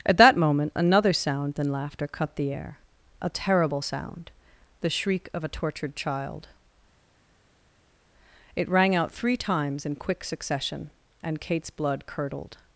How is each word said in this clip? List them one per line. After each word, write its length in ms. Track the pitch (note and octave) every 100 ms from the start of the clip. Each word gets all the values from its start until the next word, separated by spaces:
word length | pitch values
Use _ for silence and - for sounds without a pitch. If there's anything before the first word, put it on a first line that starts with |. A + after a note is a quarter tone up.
At 140 | - F#3
that 200 | A#3+ E3+
moment 340 | D#3 D3 D3+ -
another 380 | E3+ F#3+ G#3
sound 420 | E3+ - C#3 C#3+ C#3+
than 160 | C#3+
laughter 360 | C#3 C#3+ - C#3+
cut 280 | - D3+ -
the 160 | C#3
air 300 | C#3 C3+ C#3+ _ _ _ _
a 80 | E3+
terrible 520 | - - F#3+ D#3+ C#3+
sound 520 | - C#3 C3+ - E3+ - _ _ _ _
the 80 | E3
shriek 400 | - G3+ F#3+ -
of 100 | E3+
a 60 | D3+
tortured 460 | - D#3+ - D3
child. 540 | - D3+ C#3 C#3 D#3 - _ _ _ _ _ _ _ _ _ _ _ _ _ _ _ _ _ - - -
It 140 | - F3
rang 260 | F#3 F#3+
out 200 | F#3 E3
three 240 | - A#3 B3
times 480 | - E3+ C#3+ C#3 D3+
in 100 | D3
quick 300 | - F3+ -
succession, 640 | - - C#3 - C#3+ D#3 _ _ _
and 160 | E3 D#3
Kate's 300 | - E3 -
blood 360 | - D3 C#3 -
curdled. 520 | - C#3 C#3 C#3+ - _